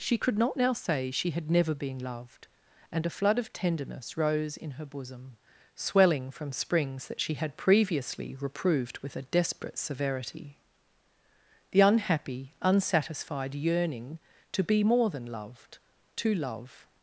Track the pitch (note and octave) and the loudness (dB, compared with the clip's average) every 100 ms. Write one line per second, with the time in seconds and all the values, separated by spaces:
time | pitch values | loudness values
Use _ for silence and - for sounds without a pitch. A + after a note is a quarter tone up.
0 | - A#3 - G#3 A#3+ F#4+ B3 B3 - C#3+ | 0 2 2 2 0 2 0 0 -2 -2
1 | C3 - F3+ D3 D#3 F3 D#3+ C#3+ C#3 C3 | -2 -2 -2 -2 2 4 4 0 -4 -4
2 | B2+ A#2+ A#2+ - - _ _ _ _ E3 | -6 -8 -12 -18 -20 _ _ _ _ -2
3 | E3 - G3+ G#3+ A3+ - F3+ E3 B2+ A#2+ | -2 2 2 2 -2 -2 0 0 -4 -8
4 | - - D3+ D3+ D#3 D3 D3+ B2+ D3 C#3 | -8 0 2 2 -2 -6 -8 -8 -8 -10
5 | B2+ B2 C3 A#2+ _ _ _ - - G3 | -10 -12 -16 -18 _ _ _ -10 0 6
6 | F#3 C#3+ C3 - C#3+ - - E3+ C#3 C3+ | 6 4 -2 -8 -8 -6 0 0 0 -6
7 | - - - D3+ D#3 - - G#3 G#3+ D3+ | -8 -6 -4 -4 -4 -2 6 6 6 -2
8 | B2 - B2 C3 C3+ - F#3 D3+ A#2+ - | -4 -8 -8 -6 -6 0 2 2 0 -6
9 | D3 C#3 C3 F3 E3+ - - - - B2+ | -8 -8 0 0 0 -4 -8 -8 -8 -2
10 | C#3 C3+ B2 - C#3+ - _ _ _ _ | -2 -2 -6 -10 -14 -16 _ _ _ _
11 | _ _ _ _ _ _ _ F#3+ G3 A3 | _ _ _ _ _ _ _ 6 8 6
12 | - D#3 - B2+ C3+ _ F#3 G3 - E3 | 2 0 0 -8 -10 _ 2 2 4 0
13 | - - - C#3+ C3+ C#3+ D#3 E3+ F3 A#2+ | 0 -10 -6 -4 -4 -2 0 0 0 -4
14 | B2 D#3+ _ _ _ - F3 G#3+ G#3 A#3+ | -8 -12 _ _ _ -4 2 2 4 4
15 | A3+ D3 A#2+ A2+ G#2 B2 - - _ _ | 2 -2 -8 -8 -10 -14 -20 -20 _ _
16 | _ - A3 G3 C3+ A2 B2 - - _ | _ -4 0 0 -2 -4 -10 -18 -20 _